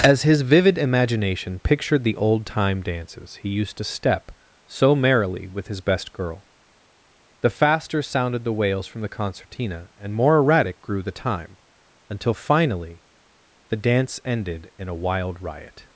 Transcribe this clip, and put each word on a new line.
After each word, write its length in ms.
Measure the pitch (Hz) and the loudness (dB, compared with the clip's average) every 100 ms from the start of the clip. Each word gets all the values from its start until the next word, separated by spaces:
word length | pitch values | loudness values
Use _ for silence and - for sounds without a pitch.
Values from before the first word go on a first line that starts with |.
As 200 | 135 139 | 6 4
his 180 | 156 156 | 4 4
vivid 380 | 127 156 185 180 | 6 6 6 4
imagination 800 | 139 123 123 117 98 92 - 92 | 2 2 2 2 0 -2 -6 -6
pictured 440 | - 147 - 147 | 0 0 2 2
the 120 | 117 | 2
old 280 | 104 107 110 | 2 2 2
time 380 | 110 110 98 95 | 0 -2 0 0
dances 540 | 90 85 82 - - | -4 -8 -10 -16 -18
he 140 | - 101 | -8 -4
used 280 | 101 107 - | -2 -4 -6
to 60 | |
step 480 | 107 - 135 98 - - _ _ | -8 -2 0 0 -4 -20 _ _
so 300 | _ - 135 | _ 2 4
merrily 520 | 143 127 127 98 92 95 | 4 4 2 0 -4 -8
with 200 | 95 - | -10 -8
his 120 | 98 | -4
best 320 | - 92 - | 0 -2 -2
girl, 360 | - 87 85 _ _ _ _ _ _ _ _ _ _ | -8 -8 -8 _ _ _ _ _ _ _ _ _ _
the 100 | 120 | -2
faster 500 | - 151 156 - 156 | 2 2 2 -2 -4
sounded 420 | 139 135 127 123 | -2 -2 0 -2
the 100 | 117 | -2
wails 340 | 107 101 98 95 | 0 0 0 -4
from 140 | 117 | -8
the 80 | 107 | -8
concertina 840 | - 101 - - - 117 85 90 | -4 -6 -6 -16 -8 -6 -6 -12
and 200 | _ 101 | _ -6
more 220 | 107 135 156 | 0 4 4
erratic 440 | 139 160 101 - | 4 4 2 -6
grew 220 | - 101 | -6 -4
the 80 | 95 | -4
time, 460 | - 131 95 80 - _ _ _ _ _ | -6 -4 -4 -8 -20 _ _ _ _ _
until 240 | 101 120 | -4 -2
finally, 680 | 110 - 151 160 90 85 85 _ _ _ _ _ _ _ | -2 2 2 2 -2 -8 -16 _ _ _ _ _ _ _
the 80 | 113 | -2
dance 420 | 120 123 127 - | 2 2 0 -6
ended 460 | 127 120 92 82 82 - | -4 -4 -4 -8 -12 -12
in 100 | 92 | -8
a 120 | 85 | -4
wild 380 | 90 92 92 85 | -2 -2 -4 -6
riot. 460 | 87 73 - - - | -10 -12 -16 -20 -20